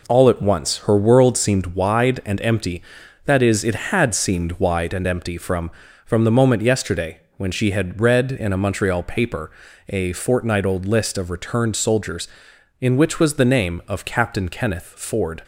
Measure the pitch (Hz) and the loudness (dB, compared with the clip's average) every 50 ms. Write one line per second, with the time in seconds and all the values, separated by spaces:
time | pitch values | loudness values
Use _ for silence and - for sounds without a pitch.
0 | _ - 120 127 131 123 101 - 101 101 98 82 69 - - - - - 104 101 | _ 2 4 6 8 6 6 4 2 0 0 0 -2 -4 -6 -4 0 2 2 4
1 | 101 113 120 131 127 127 123 - - 104 101 98 90 87 85 95 92 101 107 117 | 6 6 6 8 6 6 4 0 0 0 0 0 0 -2 -4 -2 0 0 2 2
2 | 120 131 127 - - 107 101 98 - 117 117 107 - 92 87 85 - - - - | 0 0 -2 -4 -4 -6 -4 -2 0 0 -2 0 -2 -6 -8 -8 -12 -18 -20 -20
3 | - - _ _ _ - 143 131 123 117 110 104 - 117 101 - - - - 190 | -20 -20 _ _ _ 0 2 4 4 4 4 2 0 -2 -4 -4 -6 -2 0 0
4 | 160 117 98 - - - 95 87 85 82 82 85 95 90 85 85 85 85 98 92 | 0 0 0 -2 -2 -2 -2 -2 -2 -4 -2 -2 -2 0 0 -2 -2 -4 -4 -4
5 | 92 92 90 87 - - 87 85 - - 92 85 85 85 - - - - - _ | -2 -2 -4 -4 -6 -8 -10 -10 -6 -4 -4 -4 -4 -8 -12 -16 -20 -20 -20 _
6 | _ - 120 113 113 113 113 131 135 131 120 95 104 120 131 - - - 101 85 | _ -2 0 2 4 4 4 4 4 4 4 2 2 0 0 0 -2 -4 -4 -4
7 | 82 80 - _ _ _ _ - 98 92 90 - 110 101 95 104 92 90 90 98 | -4 -8 -10 _ _ _ _ -8 -6 -6 -4 -2 -2 0 0 -2 -4 -4 -4 0
8 | 113 120 123 123 127 131 135 - 113 104 95 95 101 101 92 - 107 95 90 87 | 2 2 2 2 0 -2 -6 -6 -4 -2 -2 0 0 -2 0 0 0 0 0 -2
9 | 85 - - 123 120 113 - 78 78 - - - - - - - _ - - 95 | -4 -4 -2 -2 -2 -2 -4 -10 -10 -14 -18 -20 -20 -20 -20 -20 _ -6 -4 -4
10 | 92 90 87 - - - 123 123 113 113 107 101 92 98 95 90 90 98 113 113 | -4 -4 -4 -4 -2 0 0 0 0 0 -2 0 0 -2 -2 -2 -2 0 0 0
11 | 101 - - 101 90 87 90 - - - - 120 117 113 104 - - 113 110 107 | 0 -2 -6 -6 -6 -6 -8 -10 -8 -6 -4 -2 -2 -2 -2 -2 0 0 0 0
12 | 98 - 87 85 - - - - - - - _ _ _ _ _ 127 123 127 131 | -2 -4 -10 -10 -12 -14 -16 -20 -20 -20 -20 _ _ _ _ _ -2 0 2 2
13 | 156 165 - - 170 151 131 - 127 123 131 131 98 87 85 87 - - 101 - | 2 0 2 0 0 0 2 2 2 4 4 2 0 -2 -4 -8 -6 -8 -8 -8
14 | - - - 123 117 - - 107 95 85 - - 131 110 92 87 - - - - | -8 -4 -2 -2 -2 0 -2 -6 -6 -6 -6 -4 -4 -4 -4 -6 -10 -18 -18 -14
15 | - - - 110 92 80 80 80 - | -10 -6 -4 -4 -4 -4 -6 -10 -14